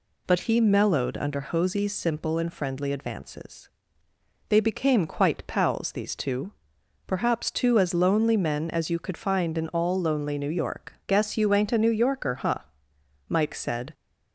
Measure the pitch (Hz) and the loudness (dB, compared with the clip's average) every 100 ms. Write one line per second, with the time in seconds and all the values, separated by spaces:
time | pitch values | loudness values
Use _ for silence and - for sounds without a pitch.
0 | _ _ - 180 - 226 220 202 208 156 | _ _ 0 0 2 4 4 4 4 2
1 | 123 131 143 143 139 165 185 202 202 - | 0 -2 -4 -4 -2 0 0 0 -4 -2
2 | 170 151 160 165 170 - 139 135 139 139 | -4 -2 -2 -2 -2 -4 -6 -4 -4 -4
3 | 123 90 - - - - - _ _ _ | -6 -8 -10 -16 -16 -18 -20 _ _ _
4 | _ _ _ _ _ 214 214 - 277 240 | _ _ _ _ _ 2 2 0 2 4
5 | 165 - 180 - - 208 160 117 - 139 | 2 2 2 2 -4 0 0 0 -6 -8
6 | 113 - - 127 180 _ _ _ _ _ | -8 -6 -4 -4 -6 _ _ _ _ _
7 | - 180 240 240 - - 247 233 180 170 | -6 -2 0 -2 -4 0 2 4 4 2
8 | 180 208 226 220 165 147 160 165 160 170 | 2 4 2 2 2 0 -2 -2 -2 -4
9 | - 175 196 190 170 160 160 170 170 185 | -4 -6 -2 0 0 -2 -2 -2 0 0
10 | 165 151 147 147 143 170 123 - - - | 0 0 -2 -2 -2 -2 -2 -6 -12 -20
11 | - 196 214 - 214 202 208 220 226 220 | 0 0 0 0 2 2 2 2 2 2
12 | 247 269 131 127 180 - - _ _ _ | 0 0 -4 -2 -2 -4 -8 _ _ _
13 | _ _ _ 165 156 - - 120 131 - | _ _ _ 0 0 -2 -4 -4 -6 -14
14 | _ _ _ | _ _ _